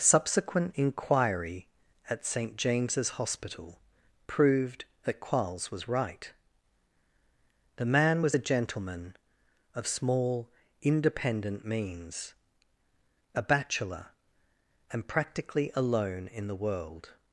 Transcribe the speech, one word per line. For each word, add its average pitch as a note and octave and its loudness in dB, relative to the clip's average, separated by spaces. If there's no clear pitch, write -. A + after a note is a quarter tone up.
Subsequent - 4
inquiry G#2+ 0
at - -4
Saint A2+ -4
James's B2 0
Hospital F#2+ -6
proved C3+ 4
that - -4
Quarles F2+ -2
was F#2 -8
right. A#2+ -4
The B2 -2
man D#3 4
was D3 4
a C3 2
gentleman F#2 -2
of A#2+ -6
small B2+ 0
independent B2 0
means, F#2 -6
a A#2+ -2
bachelor, G#2 -2
and A#2 -4
practically - -2
alone G#2+ 0
in G2+ -8
the G2+ -4
world. F2 -6